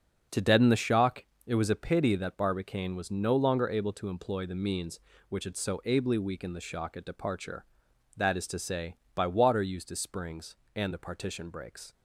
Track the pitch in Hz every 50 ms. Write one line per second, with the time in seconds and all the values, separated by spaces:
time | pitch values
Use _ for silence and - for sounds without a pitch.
0 | _ _ _ _ _ _ - - 95 - 110 113 123 120 113 - - - 117 113
1 | 120 123 - - _ _ _ _ _ - 120 113 110 101 107 - - - 165 170
2 | 151 120 101 90 92 90 _ - 101 98 92 95 95 - - 98 92 92 92 90
3 | 87 - 101 98 101 110 123 135 135 135 131 127 123 - - 107 101 104 98 -
4 | - 101 92 87 - - 98 95 92 90 90 92 98 101 98 92 85 82 - -
5 | _ _ - - _ _ 101 95 - 95 90 - - - 95 - _ 113 123 139
6 | 127 127 120 110 98 98 95 - - 92 87 85 - - - 85 80 80 - 87
7 | 85 - 87 - - 101 92 90 - 92 90 - - _ _ _ _ _ _ _
8 | _ _ _ - 101 95 92 90 - - - 90 - - 95 87 85 82 - _
9 | _ _ _ - 90 90 87 107 123 127 120 107 98 95 92 87 - - 80 -
10 | - - - 98 87 85 82 82 - - - _ _ _ _ 104 104 95 87 82
11 | - - 87 - - 95 - - 85 85 80 - 65 - _ - - - _ _